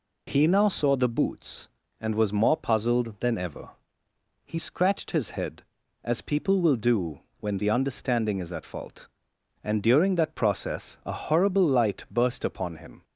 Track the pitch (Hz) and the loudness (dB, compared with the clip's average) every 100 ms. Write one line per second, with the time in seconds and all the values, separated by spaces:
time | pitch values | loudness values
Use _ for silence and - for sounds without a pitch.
0 | _ _ - 139 156 190 208 - 143 135 | _ _ -4 2 4 4 2 2 2 4
1 | 127 120 110 - - - - _ _ _ | 2 2 -2 -2 -10 -10 -14 _ _ _
2 | 110 107 107 101 117 160 - 110 113 123 | -4 0 2 2 2 2 0 0 2 0
3 | 120 104 123 107 90 67 67 - _ _ | -2 -4 -2 -2 -4 -8 -14 -18 _ _
4 | _ _ _ _ _ 165 - - 185 196 | _ _ _ _ _ -6 -6 0 0 2
5 | - 165 113 - 82 80 _ _ _ _ | -2 -2 -2 -4 -6 -6 _ _ _ _
6 | - 120 - 147 - 196 170 123 117 113 | -4 -2 0 -2 0 2 2 2 2 2
7 | 85 73 _ _ 104 98 104 117 135 - | 0 -6 _ _ -4 0 0 0 0 -4
8 | - 120 107 98 87 85 - 82 - - | -2 0 0 -2 -4 -8 -8 -10 -10 -14
9 | - _ _ _ _ _ - 107 110 131 | -20 _ _ _ _ _ -4 0 4 4
10 | 190 175 156 - 110 95 90 78 - - | 4 2 -2 2 0 0 -4 -6 -8 -10
11 | - 101 - 160 196 185 170 127 110 - | -10 -8 0 2 2 2 2 2 2 -2
12 | - 104 123 - 101 - 90 82 80 58 | -4 0 0 0 -6 -4 -8 -6 -14 -18
13 | _ | _